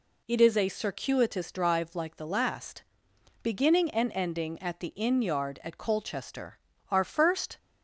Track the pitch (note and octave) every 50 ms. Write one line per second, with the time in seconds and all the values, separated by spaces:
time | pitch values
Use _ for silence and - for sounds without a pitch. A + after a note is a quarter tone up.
0 | _ _ _ _ _ - A#3 A3 A#3 A#3 G3 G#3+ G3 G3 - - - G#3 - -
1 | - - C4+ C4 B3 - - F#3 E3+ - _ F#3+ F3+ E3+ E3+ E3 E3 D#3+ - F3
2 | D#3+ D#3+ _ - D#3 D#3 F#3 A3 B3+ G#3+ B2+ A#2 - - - - _ _ _ _
3 | _ _ _ _ _ - _ _ _ A#3 G#3 G3 C4 D4+ E4 F4+ F4 D#4 - A3
4 | A#3+ A#3+ - F#3+ F#3 F3 E3 E3+ D#3+ D#3 E3 - F#3+ F3 E3+ _ - D#3+ _ -
5 | G#3+ A#3+ B3+ C4 A#3 F#3 D#3 C#3 C#3 C#3 C#3 - - E3+ - - - A3+ G#3+ G#3+
6 | G#3 - - C#3 - - - B2+ F#2 E2+ - _ _ _ _ _ _ _ G3 F#3+
7 | F#3 - - - D#4 E4+ F#4 - - - - _ _ _ _ _